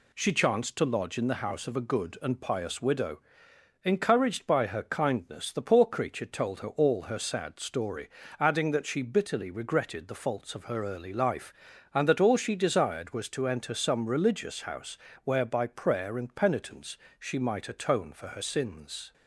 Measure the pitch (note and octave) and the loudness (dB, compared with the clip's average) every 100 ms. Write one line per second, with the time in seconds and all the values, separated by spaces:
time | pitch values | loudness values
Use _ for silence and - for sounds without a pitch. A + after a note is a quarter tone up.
0 | _ - G#3+ D#3+ D3 G#2+ - - D3+ A2+ | _ -2 0 4 4 2 -4 0 2 2
1 | F2+ - A#2+ B2 G#2+ G2+ - B2 A#2+ A#2+ | 0 -2 0 0 -4 -4 -4 -6 0 -2
2 | E2+ - C3+ B2 - G2 E2+ - B2 C#3 | -2 -4 -4 -2 -2 -2 -2 -2 0 0
3 | F#2 D2 _ _ - - _ _ F#3 F#3+ | -2 -6 _ _ -20 -20 _ _ 0 2
4 | - A#3+ C4 - - D3 G#2+ G#2+ - - | 4 6 4 -2 2 2 2 -2 -4 0
5 | D3 B2 - D2+ - - - A#3 A3+ - | 2 2 -2 -10 -8 -8 4 6 6 2
6 | G#2+ - A#2 - G#2+ F#2+ G#2+ - D3 A2 | -6 -6 -10 -4 -4 -4 -8 2 4 2
7 | E2 A2 - A2+ D#2 - - C3+ G#2+ D#2 | -4 -6 -4 -4 -6 -10 -6 -4 -4 -6
8 | C#2+ - - - D3+ D#3 D#3 D3 - C#3+ | -12 -16 -20 0 2 4 2 0 -2 -6
9 | A#2+ G#3 G3+ A#2 F#2 F2+ A#2 D#3 B2 E2 | 0 0 0 -6 -4 -8 0 0 0 -10
10 | F2+ - C3+ G2+ - G#2+ G#2 A#2 G2+ F#2 | -10 -4 -4 -4 -8 -12 -6 -4 -4 -6
11 | F#2 G#2 B2+ D#2+ - - - - _ C#3+ | -6 0 0 0 -10 -20 -20 -20 _ 2
12 | D3 D#3 G3+ B3 - G3+ F#3 F3+ C3 E2 | 4 8 8 6 2 0 2 4 2 0
13 | F2+ A#2 - - C3 B2+ - A2+ - A#2+ | -6 -8 -6 -4 -2 -2 -4 -4 0 0
14 | A2+ C3+ G#3 G#3 D#2+ - - C#2 - - | 0 2 2 0 -8 -10 -8 -10 -12 -18
15 | - - - C3 A#2 B2 A#2+ - F3+ G2 | -20 -10 -2 0 2 0 -2 -2 0 0
16 | F#2+ A#2+ B2 - G3+ C3 - - - - | -2 -6 -6 2 2 2 -4 -14 -16 -16
17 | - _ - C#3 B2 G2+ - - - B2 | -20 _ -6 -2 0 -2 -6 -4 2 2
18 | D#2+ - F#2 - - D3+ A#2+ D#2+ D2 - | 0 -12 -12 -8 -4 -2 -2 -8 -14 -14
19 | - _ | -14 _